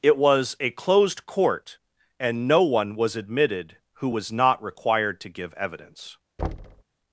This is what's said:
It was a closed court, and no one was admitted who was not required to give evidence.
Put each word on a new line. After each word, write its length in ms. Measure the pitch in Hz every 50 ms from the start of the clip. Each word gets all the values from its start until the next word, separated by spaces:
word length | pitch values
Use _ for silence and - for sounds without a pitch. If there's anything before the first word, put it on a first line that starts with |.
It 160 | - 143 147
was 380 | 135 143 143 139 135 131 - - _
a 120 | 139 120
closed 560 | - - - - 190 202 208 185 - - _
court, 500 | - - 196 185 139 92 - _ - - _ _ _ _ _ _ _ _ _
and 280 | 131 120 117 117 123
no 160 | 127 151 170 190
one 320 | 156 123 110 104 101 107
was 200 | 107 113 110 104
admitted 640 | 113 101 101 113 139 151 139 104 90 85 80 - _ _ _ _
who 140 | - 139
was 240 | 131 113 110 95 -
not 320 | 113 117 127 131 127 - 110
required 560 | 98 - - - 117 113 110 107 104 92 _
to 80 | - 98
give 240 | 85 - 87 85 -
evidence. 640 | - 98 92 82 76 76 - - - - - - _ _ _ _ - 73 - - 50 50 50 50 _ _ _ _ _ _ _